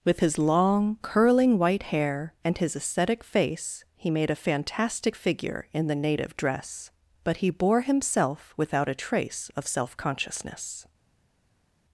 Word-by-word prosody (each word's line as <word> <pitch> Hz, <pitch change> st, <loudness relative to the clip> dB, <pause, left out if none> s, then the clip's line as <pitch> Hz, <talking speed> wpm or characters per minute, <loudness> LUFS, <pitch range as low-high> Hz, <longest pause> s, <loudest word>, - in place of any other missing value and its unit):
With 175 Hz, 0 st, +3 dB
his 165 Hz, -3 st, +2 dB
long, 195 Hz, +7 st, +4 dB
curling 240 Hz, +1 st, +6 dB
white 175 Hz, +3 st, +3 dB
hair 150 Hz, 0 st, -2 dB
and 170 Hz, +1 st, 0 dB
his 170 Hz, -6 st, -1 dB
ascetic 180 Hz, +10 st, 0 dB
face 175 Hz, -5 st, -1 dB
he 175 Hz, -, -4 dB
made 155 Hz, -1 st, +1 dB
a 150 Hz, -, -5 dB
fantastic 215 Hz, +8 st, -1 dB
figure 180 Hz, -6 st, -3 dB
in 155 Hz, +1 st, -1 dB
the 150 Hz, -, +1 dB
native 150 Hz, +1 st, -2 dB
dress, -, -, -4 dB, 0.3 s
but 165 Hz, -1 st, 0 dB
he 190 Hz, -2 st, +2 dB
bore 205 Hz, +7 st, +3 dB
himself 255 Hz, -, 0 dB
without 145 Hz, -2 st, 0 dB
a 135 Hz, -, -6 dB
trace -, -, -3 dB
of -, -, -6 dB
self -, -, -2 dB
consciousness. -, -, -5 dB
170 Hz, 145 wpm, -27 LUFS, 150-210 Hz, 0.3 s, curling